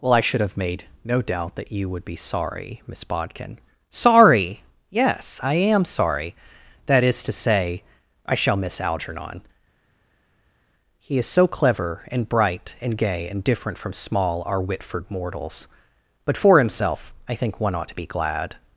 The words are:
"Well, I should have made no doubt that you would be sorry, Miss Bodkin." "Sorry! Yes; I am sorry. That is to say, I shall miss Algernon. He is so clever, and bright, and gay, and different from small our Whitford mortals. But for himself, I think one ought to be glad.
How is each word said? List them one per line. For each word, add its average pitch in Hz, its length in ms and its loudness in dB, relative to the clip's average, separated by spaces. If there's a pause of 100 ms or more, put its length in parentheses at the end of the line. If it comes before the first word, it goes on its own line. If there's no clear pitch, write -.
"Well, 127 120 4
I 117 80 6
should 110 200 0
have 104 160 -2
made 90 280 -4 (200)
no 123 160 0
doubt 87 360 -4
that 95 140 -10
you 98 160 -4
would 92 160 -6
be 85 120 -8
sorry, - 720 -4
Miss - 160 -10
Bodkin." 87 560 -8 (280)
"Sorry! 156 760 6 (260)
Yes; - 540 -2
I 135 100 -2
am 190 320 2
sorry. 80 500 0 (520)
That 131 160 6
is 123 180 2
to - 100 -4
say, 92 520 0 (420)
I 135 80 -2
shall 120 220 0
miss 95 260 -2
Algernon. 82 600 -6 (1600)
He 135 180 -4
is 120 80 0
so 180 220 4
clever, 101 640 0
and 123 160 -2
bright, 101 520 0
and 120 160 -4
gay, 90 320 -2
and 98 140 -6
different 107 340 -2
from 98 160 -8
small 87 540 -2
our 95 160 -2
Whitford 92 480 -6
mortals. 87 560 -6 (580)
But 139 120 -2
for 185 240 6
himself, 104 520 0 (140)
I 123 80 -4
think 110 240 -4
one 98 160 0
ought 82 160 -6
to - 80 -12
be 87 100 -8
glad. 80 500 -4 (200)